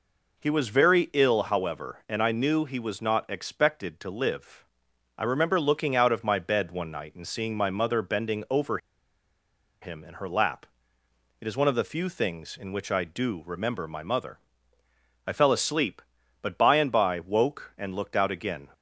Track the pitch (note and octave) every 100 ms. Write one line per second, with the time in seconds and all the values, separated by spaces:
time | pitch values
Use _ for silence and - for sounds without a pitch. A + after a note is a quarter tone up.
0 | _ _ _ _ D3 D3+ A#2 A#2 E3 F3+
1 | - C#3+ C3+ A2+ - G2+ F#2 D2+ C2 -
2 | - G#2+ A2+ A2+ C#3 D#3 D3 B2+ A2+ G2
3 | A2 A2 - G2 - - D3+ - F#2 D#2
4 | F#2+ G2+ B2+ C#2+ - - _ _ _ _
5 | _ - A2 C3+ E3 F3+ C#3+ - D3 B2+
6 | A#2+ A2 A2 G2+ E2+ G#2 F2 F2+ E2 D2+
7 | D2+ F2+ E2+ - A2+ G#2+ G2 G2 A#2 A#2
8 | G2 G#2 A2 G#2+ - C#3 C#3+ G#2 _ _
9 | _ _ _ _ _ _ _ _ F#2 D#2+
10 | D#2+ E2 F#2+ F#2 G2 C2+ - _ _ _
11 | _ _ _ _ A2 A#2 C#3+ B2+ A#2+ D#3+
12 | F3+ - G#2 E2 D#2 - G2 G2 - G2
13 | E2+ G2+ B2+ F2+ E2+ F2 A2+ A2+ D#2+ D#2
14 | E2 B2 A#1+ - _ _ _ _ _ _
15 | _ _ - - C#3+ B2 - D#3 A#2+ -
16 | _ _ _ _ - F2+ A#2 D3 D3 A2+
17 | F#2+ F2 E2+ G#2+ C3 - - - G2 F#2
18 | G2 G#2 G2 F2+ G2+ D2+ C#2+ _